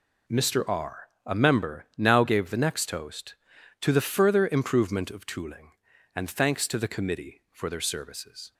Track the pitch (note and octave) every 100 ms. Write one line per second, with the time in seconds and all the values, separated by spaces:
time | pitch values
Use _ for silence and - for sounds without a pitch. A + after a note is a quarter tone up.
0 | _ _ _ A#2 C3+ C3 - F2+ D2 -
1 | - _ - G2 D3 B2 E2 D#2 - -
2 | G#2+ A#2+ A#2 G#2+ F#2 G#2+ D#3 - - E2+
3 | D#2 - - - _ - - _ - C#3
4 | - - G3 G3+ G3 C#3+ C3 B2+ G2 G2
5 | F2+ G2+ - - D#2+ D2+ D#2 _ _ _
6 | _ - F#2 - C#3 C#3 - A#2+ G#2+ -
7 | F#2+ D#2+ C#2+ - _ - F2 E2 - D#2+
8 | C#2+ C#2+ - - -